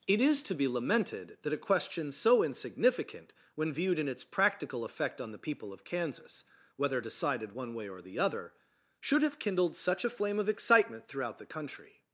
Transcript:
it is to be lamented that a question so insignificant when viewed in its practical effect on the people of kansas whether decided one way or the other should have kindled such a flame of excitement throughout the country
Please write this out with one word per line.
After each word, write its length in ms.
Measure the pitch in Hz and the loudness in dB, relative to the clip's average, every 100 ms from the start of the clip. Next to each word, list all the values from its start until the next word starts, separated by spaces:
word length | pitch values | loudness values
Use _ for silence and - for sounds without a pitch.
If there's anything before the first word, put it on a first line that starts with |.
| - | 2
it 120 | 208 | 4
is 220 | 277 294 | 6 4
to 120 | - | 0
be 120 | 156 139 | 0 0
lamented 680 | 123 127 226 - 101 87 - | 0 2 2 2 -4 -10 -6
that 100 | - | -4
a 40 | 151 | -4
question 540 | - 185 - - 147 | 2 2 2 -4 -4
so 300 | - 220 240 | 0 6 6
insignificant 920 | 156 127 120 - 233 226 - 90 82 _ _ | 4 0 -8 4 4 4 -6 -8 -16 _ _
when 180 | - 156 | -4 -2
viewed 280 | 143 185 160 | 0 0 2
in 80 | 143 | 0
its 160 | 127 | -4
practical 600 | - - 196 - 147 123 | -6 2 2 2 -6 -4
effect 380 | 113 - 139 - | -6 -2 -4 -2
on 100 | 117 | -8
the 60 | 104 | -6
people 340 | - 147 104 | -6 -6 -8
of 120 | 95 | -12
kansas 600 | - 175 165 - - - - - _ | -6 -2 -2 -6 -14 -16 -18 -20 _
whether 240 | - 139 127 | -2 0 0
decided 560 | 113 - 156 127 101 | -4 -2 0 0 -4
one 200 | 110 120 | -6 -6
way 160 | 117 101 | -6 -6
or 100 | 92 | -8
the 180 | 90 104 | -8 0
other 360 | 165 110 87 _ _ _ _ _ | 0 0 -8 _ _ _ _ _
should 220 | - 285 | 0 2
have 160 | 285 - | 2 0
kindled 380 | 208 185 175 147 | -2 2 0 0
such 280 | - 185 | -2 0
a 60 | 240 | -2
flame 300 | - 202 208 | 0 0 0
of 80 | 196 | 0
excitement 580 | 208 - 233 151 113 - | -2 6 6 6 -6 -8
throughout 320 | 139 120 104 | -4 -4 -6
the 80 | 107 | -10
country 560 | 160 151 - 76 _ _ | -8 -8 -10 -16 _ _